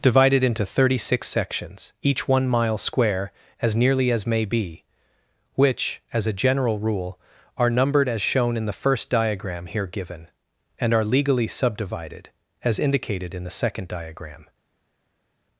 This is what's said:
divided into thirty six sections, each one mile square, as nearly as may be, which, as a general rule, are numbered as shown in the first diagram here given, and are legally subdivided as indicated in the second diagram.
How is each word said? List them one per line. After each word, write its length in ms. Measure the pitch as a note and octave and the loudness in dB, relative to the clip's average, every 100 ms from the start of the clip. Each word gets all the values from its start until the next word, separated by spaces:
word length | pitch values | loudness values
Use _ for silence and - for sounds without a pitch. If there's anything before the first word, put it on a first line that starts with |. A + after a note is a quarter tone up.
divided 420 | C#3 A#2+ C3+ C3+ | 6 6 4 4
into 220 | B2 A2 | 2 0
thirty 320 | G2+ - C3 B2+ | -2 2 2 2
six 300 | - B2 - | 2 0 0
sections, 640 | A#2 F#2+ - E2+ F2+ - _ | -2 -2 -6 -8 -10 -12 _
each 260 | C#3 C3+ - | -2 -2 0
one 200 | C3 C3 | 0 2
mile 280 | A#2+ A2+ | 0 0
square, 560 | A2 - - A2+ F#2 G2 _ _ _ | 0 0 2 0 0 -6 _ _ _
as 140 | A#2 | 0
nearly 360 | G#2+ B2+ C3 B2+ | 2 2 2 2
as 140 | A#2 | 0
may 200 | A#2 A2+ | 0 0
be, 380 | G#2+ A#2 F#2 D#2+ _ _ _ _ _ _ _ | 0 -2 -2 -8 _ _ _ _ _ _ _
which, 480 | - C#3 B2 - - _ | 2 2 2 -6 -6 _
as 140 | A#2+ | -2
a 80 | G#2 | -2
general 460 | G2 B2+ C3+ B2 G#2+ | 0 0 2 0 0
rule, 400 | A2 G2+ F2+ - _ _ _ | -2 -2 -6 -10 _ _ _
are 140 | - A#2+ | -2 2
numbered 400 | A#2+ C#3 C#3+ B2+ | 2 2 2 0
as 100 | A2+ | -2
shown 380 | - C3+ A#2+ A#2 | 0 0 0 0
in 80 | |
the 80 | G#2+ | -4
first 380 | - C#3 C3 - | -2 0 0 0
diagram 560 | A#2 A2+ G#2 F#2+ F2 F2 | 0 0 -2 -6 -8 -6
here 200 | A2 F#2+ | -4 -4
given, 400 | G2+ F2+ E2 D#2+ _ _ _ _ _ | -6 -8 -12 -16 _ _ _ _ _
and 120 | A#2 | 2
are 140 | A2+ | 2
legally 400 | G#2+ C3+ C#3 B2+ | 4 2 2 0
subdivided 840 | A2 - B2 G#2 F#2+ F2 D#2+ E2 - _ _ _ | 2 2 0 -2 -6 -6 -10 -14 -20 _ _ _
as 160 | - A2 | -2 2
indicated 560 | C#3+ C3+ - F#2+ F2 | 2 0 -2 -6 -6
in 100 | F2+ | -8
the 80 | F2+ | -4
second 380 | - A2+ - F2+ | -2 -2 -4 -8
diagram. 600 | F2 E2 D#2+ D#2 D2 D2+ _ _ _ _ _ _ _ _ _ _ | -8 -8 -12 -14 -14 -20 _ _ _ _ _ _ _ _ _ _